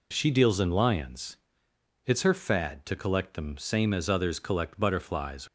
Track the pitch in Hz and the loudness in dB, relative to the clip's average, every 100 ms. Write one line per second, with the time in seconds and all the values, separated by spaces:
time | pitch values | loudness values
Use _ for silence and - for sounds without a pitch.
0 | _ - 156 131 120 95 90 90 123 92 | _ 0 2 6 6 6 2 4 2 2
1 | 65 64 - - _ _ _ _ _ _ | -4 -12 -14 -16 _ _ _ _ _ _
2 | - 123 190 185 - 98 78 - - 95 | -2 0 2 0 0 0 0 -8 -8 -6
3 | 98 92 90 - 76 73 - 110 110 95 | 0 0 -2 -8 -8 -8 -2 0 2 0
4 | 85 95 87 82 - 92 82 - 104 92 | 0 0 0 -4 -2 -2 -2 -2 0 0
5 | - 82 71 69 - | -4 -6 -6 -10 -14